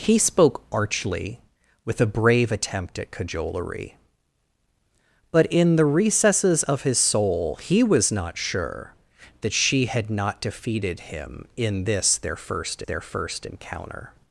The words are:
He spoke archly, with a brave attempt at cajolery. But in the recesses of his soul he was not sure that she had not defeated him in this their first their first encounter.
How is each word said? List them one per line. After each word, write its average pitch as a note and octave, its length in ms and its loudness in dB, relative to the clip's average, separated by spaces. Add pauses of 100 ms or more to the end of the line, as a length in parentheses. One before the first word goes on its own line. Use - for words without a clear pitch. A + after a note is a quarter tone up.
He A3 160 4
spoke - 540 4
archly, G#2 680 -4 (440)
with A2+ 160 -2
a A#2 60 6
brave A#2 440 4
attempt G2 460 -6
at - 140 -8
cajolery. E2+ 880 -6 (1300)
But D#3+ 220 6
in E3+ 240 6
the D#3 100 4
recesses F#3+ 800 4
of C#3+ 220 -2
his C3 140 0
soul F2 640 0
he G#3+ 220 2
was F3 260 4
not F#2 280 -4
sure - 560 -6 (480)
that A2 100 -2
she C3 360 2
had A2 220 -2
not G2+ 300 -2
defeated G2+ 600 -4
him - 580 -12
in G2+ 260 -2
this G2 320 2
their D#2+ 220 -6
first - 440 -8
their D#2+ 220 -6
first - 440 -8
encounter. - 680 -12 (180)